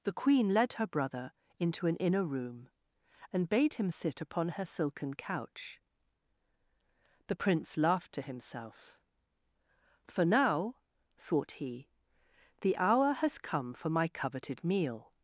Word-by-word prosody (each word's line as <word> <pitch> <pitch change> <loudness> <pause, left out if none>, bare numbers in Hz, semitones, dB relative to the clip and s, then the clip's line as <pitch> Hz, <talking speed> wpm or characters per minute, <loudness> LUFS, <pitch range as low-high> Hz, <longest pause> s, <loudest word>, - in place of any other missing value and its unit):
The 200 - -1
queen 260 -1 +5
led 225 +5 +4
her 225 -1 -1
brother 130 -5 -3 0.3
into 170 0 0
an 165 - +3
inner 185 +2 +2
room, 125 -4 -6 0.6
and 180 -1 0
bade 270 - +4
him 200 -6 -1
sit 165 -4 -4
upon 165 +2 -2
her 195 +2 -4
silken 145 -4 -3
couch. - - -7 1.5
The - - -1
prince 175 -6 +1
laughed 170 +3 +2
to 140 - -4
himself, 120 -4 -10 1.1
for 175 - +1
now, 220 - +4 0.4
thought - - -1
he, 130 -2 -9 0.7
the 190 -2 +2
hour 245 +10 +5
has 305 +2 0
come 130 -6 -3
for 160 - -5
my 165 +1 +3
coveted 135 -3 -6
meal. 170 - -1
170 Hz, 135 wpm, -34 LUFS, 140-200 Hz, 1.5 s, queen